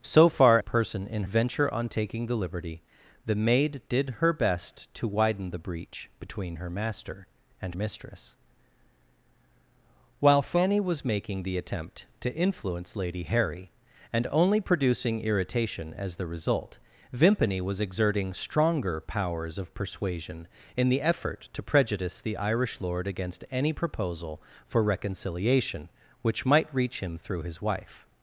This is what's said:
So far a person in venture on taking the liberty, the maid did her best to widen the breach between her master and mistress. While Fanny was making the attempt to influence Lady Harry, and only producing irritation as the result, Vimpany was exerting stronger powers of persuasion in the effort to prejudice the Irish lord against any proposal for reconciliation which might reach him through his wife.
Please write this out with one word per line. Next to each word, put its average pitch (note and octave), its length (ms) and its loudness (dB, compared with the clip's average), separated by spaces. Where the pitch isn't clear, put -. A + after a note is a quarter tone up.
So - 260 8
far A#2 300 8
a A2+ 40 4
person G#2 460 -2
in G#2+ 200 -2
venture A#2+ 460 2
on A#2 160 -2
taking A2+ 360 -4
the A#2+ 100 0
liberty, F2 440 -4
the G#2+ 100 2
maid B2+ 520 2
did C3 320 0
her E3 120 4
best - 600 -2
to - 140 -4
widen G2+ 420 0
the F2 80 -6
breach - 520 -8
between F2+ 360 -6
her F2 140 -8
master G2+ 580 -6
and F2+ 140 -6
mistress. - 600 -6
While C#3+ 220 6
Fanny F#3+ 380 2
was F3+ 260 -2
making G2+ 380 -2
the F#2 120 -2
attempt E2+ 500 -6
to B2 140 -2
influence G2+ 600 -2
Lady F2+ 280 -2
Harry, F#2 460 0
and A#2 180 0
only F#3 300 4
producing B2+ 600 2
irritation F#2+ 760 -2
as F#2 220 -4
the F#2 80 -4
result, - 520 -2
Vimpany A#2+ 480 4
was F#2+ 180 -2
exerting G2 540 0
stronger D3 680 0
powers E2+ 580 -4
of F#2 160 -8
persuasion F2 760 -6
in B2+ 140 4
the B2+ 120 2
effort - 520 -2
to - 80 -6
prejudice A2+ 580 0
the G#2+ 160 -4
Irish A2+ 460 -2
lord F2+ 260 -2
against F#2 440 -6
any C3+ 200 0
proposal F2 680 -4
for A2+ 160 2
reconciliation F#2+ 1040 0
which - 240 0
might D3 280 4
reach B2+ 260 0
him E2+ 180 -4
through E2+ 260 -6
his D#2+ 180 -6
wife. - 440 -4